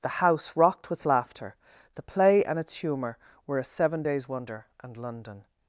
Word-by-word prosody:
The - - -4
house 170 -4 +2
rocked 170 +3 +3
with 170 -2 -7
laughter. 130 -4 -1 0.4
The - - -12
play 195 +1 +4
and 155 - -4
its 165 -1 -5
humour 130 -8 -5 0.3
were 140 -1 -3
a - - -4
seven 160 +2 0
days' 140 -3 -3
wonder 115 -5 -10
and 125 -2 -17
London. 115 -4 -13
140 Hz, 180 wpm, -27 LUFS, 120-165 Hz, 0.4 s, play